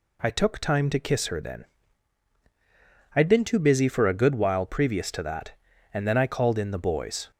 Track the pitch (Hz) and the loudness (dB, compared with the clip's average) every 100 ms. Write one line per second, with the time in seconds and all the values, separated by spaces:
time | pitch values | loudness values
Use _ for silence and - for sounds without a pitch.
0 | _ _ 117 - 208 - - 143 143 143 | _ _ -4 0 0 0 -2 0 0 -2
1 | - 143 - 80 - 58 - _ _ _ | 0 -2 -2 -6 -8 -14 -16 _ _ _
2 | _ _ _ _ _ _ _ _ _ _ | _ _ _ _ _ _ _ _ _ _
3 | _ 143 160 233 220 220 147 135 131 - | _ 0 4 4 4 2 4 4 2 2
4 | 101 95 135 127 98 95 92 - 143 98 | 2 4 2 2 0 0 -4 -2 -2 -2
5 | - - 78 78 - - _ _ _ 101 | -6 -8 -8 -8 -12 -20 _ _ _ -6
6 | 101 117 131 - 120 110 101 98 92 76 | 0 0 0 0 0 0 -4 -4 -2 -4
7 | 57 - - | -6 -10 -12